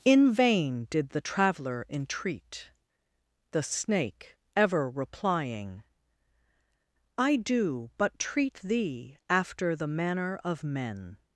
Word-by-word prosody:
In 270 0 +9
vain 170 - +3
did 155 -3 0
the 150 +1 -3
traveller 145 -10 0
entreat, 140 -2 -6 0.8
the 160 - +1
snake - - -2 0.2
ever 185 -10 +4
replying, 125 - -3 1.3
"I 265 +4 +4
do 205 - -1
but 205 -1 +1
treat 275 -3 0
thee 150 - -3
after 180 -1 +1
the 155 0 -4
manner 180 +4 -2
of 170 -3 -4
men." 110 -10 -6
170 Hz, 105 wpm, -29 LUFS, 135-205 Hz, 1.3 s, In